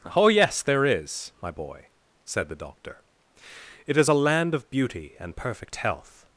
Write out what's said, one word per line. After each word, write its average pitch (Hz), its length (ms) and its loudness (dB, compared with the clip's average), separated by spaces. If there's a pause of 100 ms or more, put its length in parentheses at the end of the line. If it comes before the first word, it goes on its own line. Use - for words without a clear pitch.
(140)
"Oh 202 140 8
yes, 208 340 2
there 139 200 2
is, 92 480 -2 (120)
my 87 80 -8
boy," 73 380 -14 (340)
said 87 240 -4
the 78 80 -10
doctor; - 480 -16 (840)
"it 147 120 0
is 151 120 6
a 156 60 4
land 156 400 2
of 139 160 -8
beauty 117 480 -2
and 87 180 -12
perfect - 420 -10
health." - 460 -6 (120)